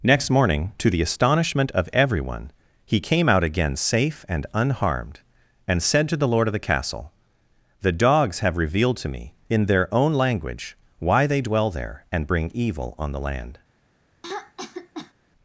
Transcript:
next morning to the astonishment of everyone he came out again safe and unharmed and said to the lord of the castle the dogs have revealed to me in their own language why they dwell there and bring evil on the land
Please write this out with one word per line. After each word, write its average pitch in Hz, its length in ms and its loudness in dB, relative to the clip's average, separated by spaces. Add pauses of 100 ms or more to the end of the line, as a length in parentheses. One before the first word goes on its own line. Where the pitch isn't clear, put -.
next 135 280 2
morning 98 460 2
to 117 120 2
the 85 120 2
astonishment 139 680 0
of 90 200 0
everyone 67 600 0 (340)
he 110 160 0
came 165 280 2
out 95 140 6
again 78 340 0
safe 135 520 -2
and 78 260 -2
unharmed 101 680 -2 (440)
and 87 160 0
said 151 280 2
to 165 60 0
the 143 120 0
lord 113 180 2
of 107 60 -2
the 104 80 -4
castle 69 520 -4 (680)
the 98 80 4
dogs 120 480 2
have 87 180 0
revealed 98 420 0
to - 100 -6
me 62 260 -10 (160)
in 107 160 2
their 92 260 2
own 139 220 2
language 104 600 -4 (240)
why 113 260 2
they 143 160 0
dwell 110 300 0
there 60 400 -10
and 78 160 -2
bring 85 260 0
evil 82 420 -4
on 73 140 -4
the 69 80 -6
land 67 400 -8 (1900)